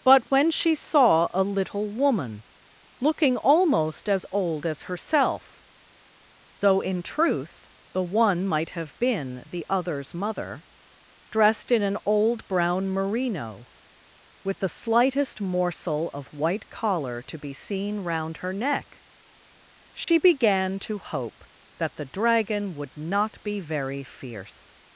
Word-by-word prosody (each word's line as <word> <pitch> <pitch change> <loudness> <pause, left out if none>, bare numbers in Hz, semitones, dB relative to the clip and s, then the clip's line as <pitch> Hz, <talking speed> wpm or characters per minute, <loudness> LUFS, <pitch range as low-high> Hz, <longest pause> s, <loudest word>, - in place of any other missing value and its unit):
But 265 -1 +7
when 275 +4 +5
she 330 0 +4
saw 245 - +5
a 190 - +2
little 200 +1 -2
woman, 205 - 0 0.6
looking 290 -2 +3
almost 280 - +3
as 195 -2 +2
old 170 -6 -1
as 155 -2 -2
herself, 270 - 0 1.0
though 195 -1 +5
in 185 -2 -3
truth 325 - -1 0.2
the 185 - 0
one 195 0 +2
might 160 -2 -1
have 165 -3 -8
been 145 - -1
the 175 -1 -7
other's 175 -8 -2
mother, 205 +5 -5 0.6
dressed 220 +2 +3
in 230 -4 +4
an 200 0 -1
old 215 +2 +2
brown 180 +1 +1
merino, 190 - -3 0.7
with 195 0 -3
the 190 - -1
slightest 250 - +2
morsel 180 -4 -1
of 140 0 -10
white 165 +8 -2
collar 150 - -2
to 145 - -9
be 145 -2 -9
seen 200 +7 -4
round 165 -3 -3
her 185 +1 -5
neck, 265 +9 -3 0.9
she 335 - +3
began 210 - +4
to 210 +1 -3
hope - - -7 0.3
that - - -3
the 150 - -6
dragon 210 - +1
would 145 -2 -9
not 200 +8 -1
be 210 -1 -3
very 140 -5 -4
fierce. 115 -7 -10
195 Hz, 130 wpm, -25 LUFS, 160-225 Hz, 1.0 s, But